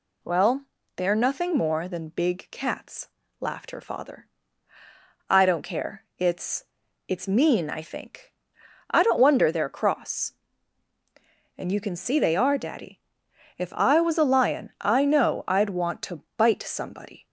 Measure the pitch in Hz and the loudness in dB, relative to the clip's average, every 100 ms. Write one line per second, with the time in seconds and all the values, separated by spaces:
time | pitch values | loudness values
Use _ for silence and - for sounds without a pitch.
0 | _ _ - 175 208 269 - _ _ - | _ _ -4 2 2 0 -8 _ _ -4
1 | 185 214 247 277 349 311 160 156 180 175 | 0 2 0 0 -2 0 0 -2 -4 -6
2 | 160 - 175 180 - - 254 - - - | -6 -2 -2 -2 -10 -6 -6 -6 -10 -16
3 | - _ _ _ - 151 - - - - | -16 _ _ _ -8 -8 -12 -14 -10 -10
4 | - - _ _ _ _ _ - - - | -10 -14 _ _ _ _ _ -20 -20 -20
5 | _ _ _ 190 185 170 - 170 - 202 | _ _ _ 4 4 2 -4 -6 -6 -10
6 | _ _ 175 175 - - _ _ _ _ | _ _ 0 0 -8 -10 _ _ _ _
7 | - 180 - 202 311 220 151 151 160 - | -8 -6 0 2 4 2 0 -8 -10 -12
8 | - - _ _ _ _ - - _ - | -12 -20 _ _ _ _ -20 -20 _ 2
9 | 453 - 269 277 165 160 139 - 208 156 | 2 4 4 6 4 2 -4 0 0 0
10 | - - - _ _ _ _ _ _ _ | -6 -8 -8 _ _ _ _ _ _ _
11 | _ _ _ _ _ - 180 202 202 175 | _ _ _ _ _ -8 -4 -2 -4 -6
12 | - 285 185 165 262 285 160 - - - | -2 0 2 2 0 0 -4 -10 -16 -20
13 | _ _ _ _ _ - 180 - 208 311 | _ _ _ _ _ -8 -8 0 2 4
14 | 339 320 285 262 196 139 113 _ - 247 | 2 2 2 4 2 -2 -8 _ 0 2
15 | 285 294 175 107 - 190 208 180 180 220 | 4 4 2 0 -2 0 0 0 -4 -4
16 | - 156 _ - 233 202 - - 127 - | -10 -12 _ 2 2 2 -6 -8 -8 -10
17 | - - _ | -16 -20 _